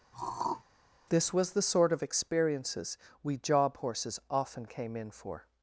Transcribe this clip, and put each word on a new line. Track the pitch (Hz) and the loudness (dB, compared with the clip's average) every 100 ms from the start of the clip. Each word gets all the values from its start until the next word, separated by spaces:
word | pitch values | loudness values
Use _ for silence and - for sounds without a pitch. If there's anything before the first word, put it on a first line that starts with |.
| _ - - - - - _ _ _ _ _ | _ -10 -8 -4 -4 -4 _ _ _ _ _
This | 165 - | 2 4
was | 180 180 | 0 0
the | 202 | 0
sort | 190 185 170 | 2 4 4
of | 160 | 4
experiences | 143 - - 165 160 143 123 - 82 - - - | 0 -4 0 2 2 0 -4 -6 -8 -12 -18 -10
we | 147 135 | -6 -4
job | - 147 139 - | 4 4 4 0
horses | 135 110 120 - _ | -6 -4 -6 -10 _
often | 139 135 - 113 | -2 -2 -8 -12
came | - 117 | -10 -8
in | 113 107 | -8 -10
for. | - 101 78 _ _ | -12 -10 -10 _ _